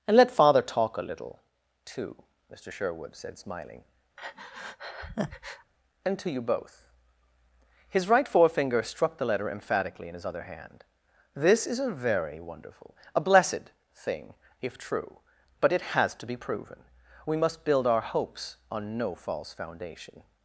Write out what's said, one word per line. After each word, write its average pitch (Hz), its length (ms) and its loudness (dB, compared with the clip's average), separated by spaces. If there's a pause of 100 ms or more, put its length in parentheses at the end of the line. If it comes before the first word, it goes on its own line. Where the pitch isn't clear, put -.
"And 208 100 8
let 247 140 10
father 143 320 8
talk - 340 -2
a 92 100 -6
little, - 360 -12 (420)
too," - 380 -10 (260)
Mister - 220 -16
Sherwood 87 480 -8
said, - 200 -14
smiling, 71 460 -12 (2250)
"and 190 140 -2
to 185 100 -6
you 131 120 -4
both." - 480 -4 (1000)
His 185 200 0
right 254 180 4
forefinger 143 560 4
struck - 340 -2
the 135 80 -2
letter 101 240 0
emphatically 90 600 -4
in 85 60 -12
his 87 100 -12
other 87 180 -6
hand. - 400 -16 (520)
"This 185 300 4
is 247 140 -4
a 269 100 -2
very 98 520 -2
wonderful, - 560 -16 (180)
a 165 60 4
blessed, 175 500 4 (240)
thing, 73 400 -8 (260)
if 127 160 -8
true. - 440 -8 (400)
But - 100 6
it - 240 -2
has 110 200 2
to - 120 -12
be 120 80 -6
proven. - 480 -8 (440)
We 156 100 0
must 160 280 -2
build 135 220 2
our 113 140 4
hopes - 560 -6 (140)
on 107 260 -6
no 107 180 -2
false 78 380 -8
foundation." 82 680 -12 (220)